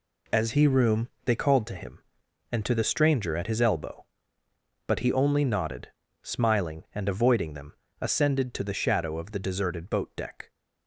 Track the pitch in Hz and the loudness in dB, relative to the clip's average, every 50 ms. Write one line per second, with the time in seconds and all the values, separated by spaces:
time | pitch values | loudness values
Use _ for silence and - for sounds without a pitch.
0 | _ _ _ _ _ _ - 110 113 113 - 147 147 143 131 131 123 113 110 110 | _ _ _ _ _ _ -2 0 0 0 2 4 4 6 6 4 4 4 2 2
1 | 117 - _ _ _ - 143 - - 143 139 131 107 - 95 87 - 62 64 - | 0 -6 _ _ _ -2 -2 0 2 2 2 2 2 -2 -10 -10 -10 -14 -14 -16
2 | _ _ _ _ _ _ _ _ _ _ - 110 107 - 120 113 110 - - - | _ _ _ _ _ _ _ _ _ _ -4 -4 0 0 0 0 0 -2 0 2
3 | 151 160 156 120 - 87 78 82 87 - 113 107 120 113 90 78 76 - - - | 2 2 2 2 0 -2 -2 -2 -2 -2 0 2 2 2 2 0 -4 -8 -10 -12
4 | - _ _ _ _ _ _ _ _ _ _ _ _ _ _ _ _ - 107 - | -18 _ _ _ _ _ _ _ _ _ _ _ _ _ _ _ _ -2 -2 0
5 | - 123 - 131 139 147 143 147 147 127 113 95 82 76 65 62 - - _ _ | 2 0 2 2 2 2 2 2 2 2 0 0 -2 -4 -6 -10 -12 -16 _ _
6 | _ _ _ _ _ - - - 117 113 110 104 90 80 78 80 - _ _ 104 | _ _ _ _ _ -10 -2 0 2 2 2 2 0 -2 -6 -10 -14 _ _ -4
7 | 98 98 92 104 117 127 123 107 87 78 73 73 71 73 - _ _ _ _ _ | -2 -2 0 2 4 4 4 4 0 -4 -6 -10 -12 -14 -18 _ _ _ _ _
8 | - - - - 151 143 139 135 131 127 - - - 101 95 - - 127 107 92 | -6 -4 0 0 2 2 2 0 -2 -4 -4 -6 -4 -4 -4 -2 -2 0 0 0
9 | 82 80 78 80 85 101 107 101 95 98 92 95 98 90 80 85 85 - - 104 | -2 -2 -4 -6 -6 -6 -8 -6 -4 -4 -4 -2 -2 -2 -4 -6 -6 -2 -2 -2
10 | - _ _ - - - - _ - _ _ _ _ _ _ _ _ | -2 _ _ -10 -10 -10 -12 _ -20 _ _ _ _ _ _ _ _